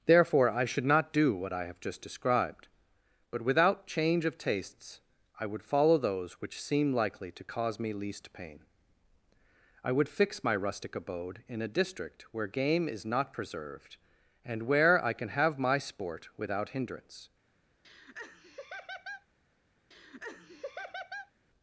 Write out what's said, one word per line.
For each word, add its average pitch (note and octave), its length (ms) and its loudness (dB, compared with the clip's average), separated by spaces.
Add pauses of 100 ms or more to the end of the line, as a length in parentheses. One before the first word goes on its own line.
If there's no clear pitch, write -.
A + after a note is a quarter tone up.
Therefore D#3 440 8
I A#2+ 160 2
should B2 200 -2
not D3+ 280 4
do D3 220 4
what F#2 180 -4
I F2+ 120 -2
have F2 140 -12
just - 220 -6
described, - 680 0 (640)
but A#2 140 -4
without D#3+ 440 4
change D#3+ 380 2
of D#3 120 -2
tastes - 640 -6 (380)
I A2 60 -4
would G#2 180 -6
follow D#3 340 6
those G2 360 0
which - 280 -10
seem D3 320 2
likely G#2 380 -2
to - 120 -16
cause A#2 360 -4
me A2 140 -2
least G2+ 400 -8
pain. E2 280 -14 (1200)
I B2 80 -2
would C#3+ 180 2
fix - 340 0
my A2+ 120 2
rustic G2 400 -4
abode F2+ 520 -8
in A#2 140 -6
a A2 60 -4
district A2 640 -4
where A2 160 -4
game D3 400 0
is A2 180 -8
not B2 280 -2
preserved, D2+ 640 -10 (460)
and A2+ 200 -6
where D3+ 400 4
I A#2 100 0
can A2 160 -6
have D3 300 0
my C3 180 2
sport F2 580 -8
without G2+ 340 -4
hindrance. - 640 -8 (4000)